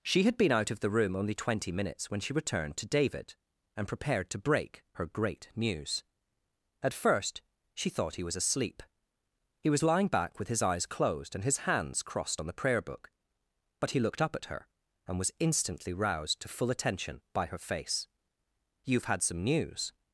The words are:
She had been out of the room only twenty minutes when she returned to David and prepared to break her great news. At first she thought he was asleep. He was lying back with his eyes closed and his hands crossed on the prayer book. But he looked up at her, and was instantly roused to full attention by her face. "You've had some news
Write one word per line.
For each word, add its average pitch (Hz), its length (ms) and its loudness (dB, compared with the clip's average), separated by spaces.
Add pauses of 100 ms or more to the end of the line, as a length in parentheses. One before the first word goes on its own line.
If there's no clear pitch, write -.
She 185 200 4
had 233 140 4
been 180 140 6
out 110 200 2
of 110 80 -4
the 107 100 0
room 101 260 2
only 104 200 0
twenty 107 360 -2
minutes 90 380 -4
when 101 100 -2
she - 140 -6
returned 78 440 -2
to 107 100 -8
David 135 480 0 (420)
and 107 100 -2
prepared 113 440 -2
to - 60 -6
break 110 460 0 (100)
her 90 120 -2
great 101 500 -4
news. 98 480 -2 (760)
At 135 120 0
first - 480 0 (320)
she - 160 -4
thought 87 260 -2
he 92 80 -6
was 85 120 -2
asleep. - 480 0 (760)
He - 80 4
was 147 140 4
lying 170 240 6
back 87 320 0
with 101 80 -2
his 113 140 0
eyes 90 260 2
closed 85 480 0
and 95 80 -2
his 135 160 0
hands 98 420 -2
crossed - 400 -4
on 78 60 -6
the 85 120 -6
prayer 120 240 2
book. - 300 -12 (680)
But 139 120 -2
he 139 80 2
looked 110 220 0
up - 140 0
at - 100 -6
her, - 220 -10 (380)
and 90 140 -2
was 92 200 0
instantly 151 520 0
roused 87 480 0
to - 80 -12
full 123 220 -2
attention - 520 -2 (120)
by 95 140 0
her 92 100 -8
face. - 500 -4 (760)
"You've 123 260 0
had 95 120 2
some 85 220 0
news 117 480 0 (220)